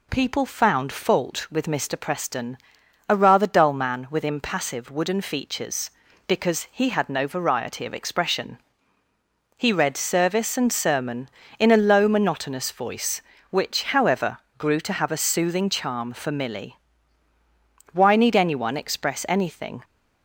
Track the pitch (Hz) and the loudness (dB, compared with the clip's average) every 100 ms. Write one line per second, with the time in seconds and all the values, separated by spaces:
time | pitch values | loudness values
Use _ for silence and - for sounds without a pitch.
0 | _ - 254 285 262 - 220 139 139 - | _ -2 0 -2 -4 2 2 2 -2 -4
1 | - 185 - - - 160 156 147 - - | 2 2 0 -10 -6 -6 -4 -4 -4 -8
2 | - 143 - 131 120 131 _ _ _ _ | -6 -6 -6 -6 -8 -10 _ _ _ _
3 | - 208 196 190 202 185 156 139 131 123 | -2 4 6 6 6 6 4 4 -4 -4
4 | 131 156 151 147 - 185 - 123 120 139 | -4 -4 -2 -6 -6 -6 -6 -8 -8 -6
5 | 165 196 - 143 - - 120 - - _ | -2 -2 -4 -8 -6 -10 -8 -8 -10 _
6 | _ _ - 185 180 160 - - 254 180 | _ _ -2 0 0 -4 -8 -4 -2 0
7 | 139 135 139 180 170 123 - - 120 - | -2 -2 -4 -2 0 -2 -4 -10 -10 -8
8 | - - 170 - 117 120 _ _ _ _ | -6 -4 -2 -4 -6 -14 _ _ _ _
9 | _ _ _ _ _ _ 247 185 143 131 | _ _ _ _ _ _ 0 4 2 0
10 | - 185 180 208 226 - 247 - 175 139 | 0 2 4 2 -2 0 0 2 0 0
11 | 123 120 131 _ - - 226 220 208 202 | -2 -8 -10 _ -20 2 6 6 6 6
12 | 208 214 202 156 - 131 - - 117 113 | 6 4 2 0 -8 -8 -8 -8 -10 -6
13 | - - _ _ _ 190 - - - 277 | -6 -6 _ _ _ -2 -2 -4 0 2
14 | 208 131 113 120 _ _ 151 151 - 185 | 2 2 -2 -6 _ _ 0 0 -2 -2
15 | 156 160 - - 170 175 196 - 143 123 | -2 -2 -2 0 0 0 -2 -2 -4 -6
16 | 120 120 160 147 127 104 113 - _ _ | -8 -6 -6 -4 -4 -6 -12 -18 _ _
17 | _ _ _ _ _ _ _ _ _ 170 | _ _ _ _ _ _ _ _ _ 4
18 | 196 214 233 220 175 139 113 143 - - | 6 6 4 4 2 0 -4 -4 -8 -4
19 | 147 - - 190 175 - - 123 - _ | -4 -6 -2 -2 -2 -6 -12 -12 -18 _
20 | _ _ | _ _